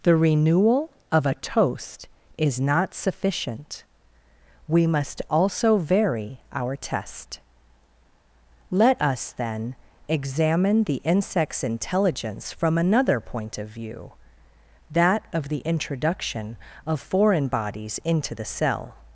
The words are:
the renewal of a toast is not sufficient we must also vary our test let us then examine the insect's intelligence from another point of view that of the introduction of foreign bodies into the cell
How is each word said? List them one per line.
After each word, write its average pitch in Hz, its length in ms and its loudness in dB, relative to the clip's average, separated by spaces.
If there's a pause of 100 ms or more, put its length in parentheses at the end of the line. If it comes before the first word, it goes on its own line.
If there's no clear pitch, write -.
the 170 120 6
renewal 165 720 4 (220)
of 147 160 4
a 135 80 0
toast - 720 -2 (280)
is 131 240 0
not 147 360 0
sufficient - 880 -6 (840)
we 165 200 4
must 151 420 0
also 196 480 2
vary 147 640 0 (120)
our 131 240 -4
test - 640 -8 (1300)
let 214 280 4
us 139 380 -2
then 113 380 -4 (320)
examine 160 760 2
the 143 180 -2
insect's 175 600 0
intelligence 117 880 -2
from 165 260 0
another 180 420 2
point 110 400 -8
of 107 100 -8
view 107 440 -12 (760)
that 175 420 2
of 143 180 -4
the 147 100 -2
introduction 143 1000 -4 (300)
of 156 120 -2
foreign 185 480 2
bodies 107 560 -4
into 160 300 -2
the 110 120 -8
cell 110 500 -4 (200)